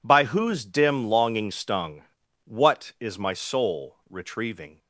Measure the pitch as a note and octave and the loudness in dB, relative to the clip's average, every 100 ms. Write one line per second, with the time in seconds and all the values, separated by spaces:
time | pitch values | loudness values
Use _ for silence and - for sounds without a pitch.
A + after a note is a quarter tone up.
0 | A2+ C#3+ C3 F3+ A3+ F3+ G#2 D3 D3 C#3 | 6 4 6 0 0 -4 -2 2 4 2
1 | A2 A2+ A#2 A2+ G#2 - - G2 E2 D2 | 2 2 4 0 -4 -8 -4 -4 -4 -12
2 | _ _ _ _ _ A2 D3+ - - _ | _ _ _ _ _ 2 2 2 -8 _
3 | A#2 F#2 G2 F#2 - C3+ A2+ D#2+ C2+ _ | -10 -4 -6 -4 -4 -2 0 -2 -10 _
4 | _ F#2 F2 - A#2 G#2+ D2+ D#2 | _ -14 -10 -8 -8 -8 -16 -20